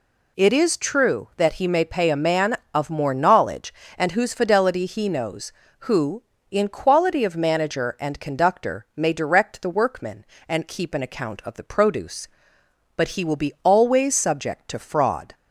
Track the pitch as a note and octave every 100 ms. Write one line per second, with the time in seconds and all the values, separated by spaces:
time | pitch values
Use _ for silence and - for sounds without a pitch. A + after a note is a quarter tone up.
0 | _ _ _ - G3 C4 E4+ - - C#4+
1 | A#3+ A#2 - - D#3+ - F3+ E3+ E3 F#3
2 | E3+ C#3+ D#3+ F3+ G3+ - _ D#3 D3 D#3
3 | C#3+ C3 D#3+ G#3+ A2+ D2 - - - -
4 | F3+ F#3 A#3+ - A#3 G3+ F#3 F3+ F3+ -
5 | G#3 D3+ A2 G2+ - _ _ _ - G3
6 | D3 G#3+ _ _ _ G3 G3+ - C4+ D4
7 | F4+ E4 G#3 E3 E3 D#3+ D3+ C#3 B2 -
8 | C#3+ C#3+ - C3+ F3 - G#2 F#2 _ -
9 | D#3+ D#3+ D3+ F3+ A3 - F3+ F3+ A#3+ -
10 | A2+ G#2 - - - E3 - - E3+ D3+
11 | C3 - A#2 G#2 - - - - G#3+ C3
12 | D#2 - - _ _ _ _ _ _ -
13 | E3 - E3 D3 D3 - F3+ G#3 A#3+ B3+
14 | C4+ - F#3 D3 A#2+ - - A#2 - D#3
15 | B2+ D#2 - - _